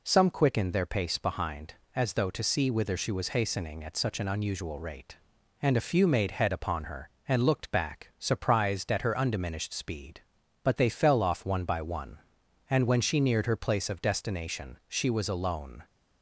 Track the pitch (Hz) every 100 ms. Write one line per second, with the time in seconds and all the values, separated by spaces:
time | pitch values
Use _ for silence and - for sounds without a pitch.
0 | - 196 185 - 143 - 92 95 90 104
1 | 85 - 95 - 82 73 78 - _ -
2 | 120 - 95 - 110 - 135 113 104 90
3 | - 95 92 127 110 110 82 78 78 -
4 | 113 - 98 101 104 92 85 73 82 71
5 | - - _ _ _ _ 143 120 - 170
6 | 190 127 98 - 107 90 - 85 82 69
7 | 69 _ - 127 127 151 - 98 78 -
8 | - _ - 120 - 113 101 101 - 107
9 | 120 110 135 101 90 80 - - - 78
10 | 65 - _ _ _ _ 131 - 120 -
11 | 156 131 92 85 95 95 87 85 80 82
12 | 65 - _ _ _ _ _ 131 120 123
13 | - 151 135 113 104 113 - 104 - 92
14 | 110 98 - 92 82 - 69 - _ -
15 | 131 110 101 90 92 82 67 58 - _
16 | _ _